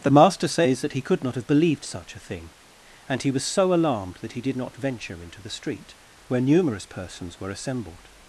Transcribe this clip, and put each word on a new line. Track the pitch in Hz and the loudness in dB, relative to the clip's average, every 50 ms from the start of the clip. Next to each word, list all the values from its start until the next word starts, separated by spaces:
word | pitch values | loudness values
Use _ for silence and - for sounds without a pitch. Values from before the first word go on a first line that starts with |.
| - | 4
The | 139 | 8
master | 135 147 160 196 190 - - | 8 8 8 8 6 0 -4
says | 147 - - 131 127 131 - | -2 2 2 4 4 2 0
that | - 147 - | -2 -4 -4
he | 135 | -6
could | 131 - 190 175 - | 0 0 0 0 0
not | 127 117 | -4 -4
have | 127 117 | -4 -2
believed | - 147 147 170 170 143 - - | 2 4 4 4 4 2 0 -4
such | - - 95 82 - - | -12 -12 -12 -14 -14 -18
a | 101 | -20
thing; | - - 107 87 82 80 - - - - - - - - - - - | -12 -10 -10 -10 -10 -16 -20 -20 -20 -20 -20 -20 -20 -20 -20 -20 -8
and | - 135 120 | -6 -6 -2
he | - 139 | 0 0
was | 127 135 - | 0 0 -2
so | - - 202 190 185 180 | 0 2 2 4 4 4
alarmed | 170 165 156 127 104 95 90 87 - | 4 2 2 0 -2 -4 -8 -10 -12
that | - 107 | -12 -10
he | - 123 | -10 -6
did | 113 135 120 | -4 -4 -4
not | 123 123 113 - | -4 -6 -8 -8
venture | - 117 139 127 107 - - 95 85 | -6 -6 -6 -4 -6 -10 -12 -12 -14
into | 85 85 - - | -14 -16 -18 -16
the | 92 104 | -14 -12
street, | - - - 160 117 - - - - - - - - - - | -12 -8 -6 -8 -8 -8 -10 -20 -20 -20 -20 -20 -20 -20 -6
where | - 127 123 | -4 -2 0
numerous | 127 135 151 180 185 143 107 92 - | 4 4 4 4 4 2 -2 -4 -10
persons | - - 107 92 87 - - 92 85 - - | -12 -12 -12 -12 -12 -12 -14 -14 -14 -12 -10
were | 95 95 | -10 -10
assembled. | 98 - - 139 131 123 107 85 85 85 - - - - - | -8 -8 -6 -6 -6 -6 -8 -10 -16 -18 -20 -20 -20 -20 -20